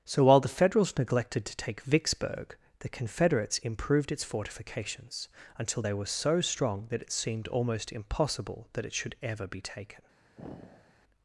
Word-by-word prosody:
So 145 - +3
while 135 +1 +12
the 130 -1 -4
Federals 190 +1 +4
neglected 125 -3 0
to - - -7
take 115 - -6
Vicksburg 155 +3 0 0.2
the - - -8
Confederates 150 - +1
improved 145 +5 0
its 145 - -3
fortifications 110 -3 -7 0.3
until 115 +1 -2
they 105 -3 -1
were 100 0 -3
so 165 +5 +2
strong 115 - -1
that 115 - -3
it - - -6
seemed 110 -2 -2
almost 120 -4 -2
impossible 105 -4 -3
that - - -4
it - - -10
should - - -3
ever 110 -4 -5
be 95 +1 -11
taken. - - -11
120 Hz, 155 wpm, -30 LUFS, 110-145 Hz, 0.3 s, while